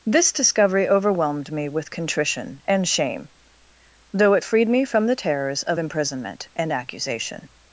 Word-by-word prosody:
This 320 +10 +5
discovery 200 -9 +4
overwhelmed 170 -8 +1
me 150 -1 -4
with 155 +1 -6
contrition 150 -3 -3
and 195 -2 +1
shame, - - 0 0.8
though 205 0 +5
it - - +3
freed 225 +1 +2
me 250 +3 +3
from 220 -5 +1
the 250 +2 +2
terrors 140 - -2
of 170 -1 -2
imprisonment 150 -5 -5
and 160 -2 -3
accusation. 125 -4 -5
170 Hz, 150 wpm, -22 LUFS, 150-210 Hz, 0.8 s, This